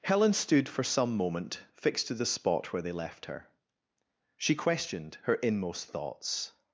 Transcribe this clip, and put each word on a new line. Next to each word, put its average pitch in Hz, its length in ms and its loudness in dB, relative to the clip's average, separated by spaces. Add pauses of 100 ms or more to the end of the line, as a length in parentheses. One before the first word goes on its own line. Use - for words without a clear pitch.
Helen 202 300 6
stood 143 340 4
for - 160 -2
some 120 320 2
moment 90 560 -2
fixed - 360 -2
to 127 60 -4
the 113 120 -2
spot - 460 0
where 90 100 -2
they 87 100 -4
left 82 340 -8
her. 71 220 -10 (880)
She - 180 0
questioned 123 720 -2
her 117 120 2
inmost 101 520 0
thoughts. - 640 -6 (220)